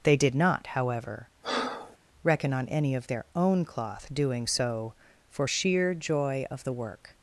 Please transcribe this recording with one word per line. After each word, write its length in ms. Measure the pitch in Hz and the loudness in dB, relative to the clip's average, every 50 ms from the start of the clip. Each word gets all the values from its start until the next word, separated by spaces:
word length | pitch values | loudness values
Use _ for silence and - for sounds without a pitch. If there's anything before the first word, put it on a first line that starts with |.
| - | 6
They 140 | 156 147 | 6 6
did 160 | 135 147 135 123 | 6 6 4 4
not, 340 | 139 170 185 - - - | 4 4 4 4 0 -4
however, 600 | - - 135 127 123 120 117 113 - 107 - - _ _ _ - - - - - - - - - - - _ _ _ _ - | -4 -2 0 0 0 -2 -4 -6 -8 -10 -10 -12 _ _ _ -8 -4 -2 -2 -2 -4 -6 -10 -14 -16 -20 _ _ _ _ -2
reckon 300 | - 165 156 143 - 139 | 2 2 2 2 2 -2
on 160 | 135 131 127 - | 0 -2 -2 -2
any 260 | - 156 151 139 131 | 0 2 2 2 0
of 140 | 127 123 - | -2 -2 -4
their 160 | 127 113 - _ _ | -6 -6 -6 _ _
own 300 | 170 180 190 190 180 170 | 2 2 4 4 2 0
cloth 420 | - - - 113 107 98 - - - | -2 -4 -6 -6 -6 -8 -10 -12 -6
doing 340 | 131 143 143 131 123 120 117 | -2 0 0 2 0 -2 -2
so, 480 | 110 - - 127 120 117 113 113 113 - _ - - _ _ _ | -2 0 0 0 0 -2 -4 -6 -8 -10 _ -20 -20 _ _ _
for 220 | _ - - 143 | _ -4 -2 -2
sheer 480 | 123 - - - 190 180 180 180 180 185 | 0 0 0 2 2 2 2 2 0 0
joy 500 | 165 - - 156 143 143 139 135 135 131 - | -2 -2 0 0 0 2 0 -2 -2 -4 -6
of 120 | - 131 | -8 -6
the 100 | - 135 | -6 -6
work. 420 | 127 120 117 107 95 - - - - _ | -6 -4 -6 -8 -10 -12 -20 -20 -20 _